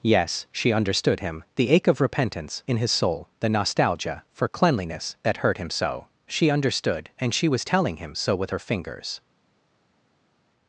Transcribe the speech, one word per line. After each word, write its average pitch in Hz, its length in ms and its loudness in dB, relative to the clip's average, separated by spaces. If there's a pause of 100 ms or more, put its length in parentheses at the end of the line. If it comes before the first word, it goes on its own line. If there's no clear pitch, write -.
Yes, 101 500 2
she - 220 2
understood 104 460 2
him, 82 240 -6 (120)
the 120 140 2
ache 165 180 6
of 156 140 2
repentance 120 640 -2
in 120 120 0
his 110 140 0
soul, - 360 0 (120)
the 113 100 0
nostalgia 101 800 0
for - 160 -2
cleanliness 95 760 0
that 107 160 0
hurt 107 200 0
him 82 120 -6
so. 65 380 -4 (180)
She - 240 2
understood 123 600 0 (100)
and 123 140 -2
she - 140 0
was 131 180 0
telling 135 340 0
him 85 180 -12
so 101 220 0
with 92 160 -4
her 92 100 -2
fingers. 82 600 -6 (1500)